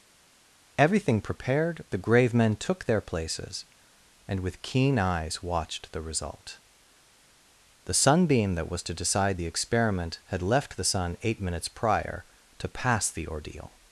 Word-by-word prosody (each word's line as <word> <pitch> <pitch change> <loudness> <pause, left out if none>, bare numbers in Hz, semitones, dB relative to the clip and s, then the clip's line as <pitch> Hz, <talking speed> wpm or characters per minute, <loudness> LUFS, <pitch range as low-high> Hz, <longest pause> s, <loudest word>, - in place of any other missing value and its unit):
Everything 195 - +4
prepared, 160 - -2
the - - -2
grave 115 +5 +4
men 115 -2 +4
took 185 - -4
their 110 -5 +2
places, 80 -4 -6 0.6
and 95 - -4
with 90 -1 -7
keen 135 0 +2
eyes 90 -5 -1
watched 85 -3 -5
the 80 - -8
result. 80 -1 -7 1.3
The 90 - -6
sunbeam 135 - +5
that 80 -2 -5
was 90 0 -5
to 90 +1 -6
decide 95 +2 +1
the 85 - -5
experiment 95 -2 -1
had 95 -1 -5
left 130 +10 0
the 95 - -6
sun 90 -2 +1
eight 110 -2 -2
minutes 85 -4 -4
prior - - -1 0.3
to - - -6
pass - - +1
the - - -8
ordeal. 75 -2 -12
95 Hz, 145 wpm, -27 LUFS, 85-120 Hz, 1.3 s, sunbeam